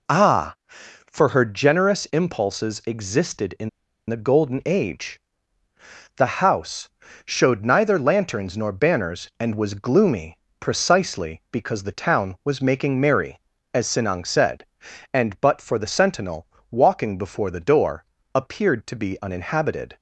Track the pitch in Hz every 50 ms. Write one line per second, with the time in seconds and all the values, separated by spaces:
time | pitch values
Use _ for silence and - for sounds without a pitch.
0 | _ - 139 180 208 180 127 95 76 78 - _ _ _ - - - - - _
1 | _ _ _ - 160 131 - 135 123 110 101 - 135 143 151 180 190 196 202 -
2 | - - - 156 180 175 - - 104 101 - - 110 110 104 - _ 117 113 113
3 | 104 95 101 139 175 - - - 107 92 - _ 110 110 _ _ _ _ _ _
4 | _ - 113 113 104 127 127 151 160 127 123 139 - - 180 202 131 92 76 -
5 | - - - _ _ _ _ _ _ _ _ _ _ _ _ _ - - - -
6 | - _ _ - 131 113 - - 185 190 143 90 - - - - - _ _ _
7 | _ - - - _ - - - - 131 120 98 104 120 135 185 220 202 202 170
8 | 123 139 180 202 180 - - 107 98 92 87 107 110 104 98 95 143 160 175 123
9 | 95 82 87 - - - _ _ 117 117 107 104 107 101 104 101 - 120 131 196
10 | 220 185 120 90 78 80 - _ _ _ _ _ - - 113 - - - 175 190
11 | 175 - - - 85 78 80 - _ _ - 120 - - 117 104 98 101 - -
12 | - 170 165 123 101 95 90 _ _ 143 139 131 131 131 135 131 - 143 135 127
13 | 135 147 135 101 78 67 - _ _ _ _ _ _ _ - 127 110 - - 135
14 | 117 104 92 87 87 - - 151 127 73 62 - - _ _ _ - - - -
15 | - _ - 135 117 110 95 _ - 139 - - - - 131 113 104 - - -
16 | 190 196 185 - 104 90 82 80 - _ _ _ _ _ - 117 139 180 196 -
17 | 131 110 98 92 98 - - - 107 92 87 87 82 - 147 147 101 78 71 -
18 | _ _ _ _ _ _ _ 135 131 _ - - 214 190 135 110 - - 127 110
19 | 107 95 95 - - 98 90 90 90 - - 156 156 147 - 73 62 62 - _